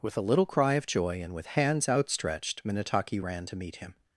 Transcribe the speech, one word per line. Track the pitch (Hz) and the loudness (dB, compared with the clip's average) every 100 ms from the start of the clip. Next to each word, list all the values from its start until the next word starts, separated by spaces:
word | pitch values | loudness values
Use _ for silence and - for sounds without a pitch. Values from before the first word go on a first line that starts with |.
With | 107 113 | -2 -2
a | 101 | 4
little | 147 190 | 4 4
cry | - 135 | 4 4
of | 143 - | 2 2
joy | - 87 90 | 0 0 -2
and | 87 | -6
with | 85 | -8
hands | - - 143 156 139 | -2 2 2 2 2
outstretched | 131 143 - - 78 - - | 2 2 -2 -2 -4 -6 -6
Minnetaki | 110 101 101 104 - 104 | -4 -4 0 0 0 -4
ran | 92 90 87 | -4 -6 -8
to | 95 | -8
meet | 90 - | -8 -10
him. | 90 - _ | -16 -16 _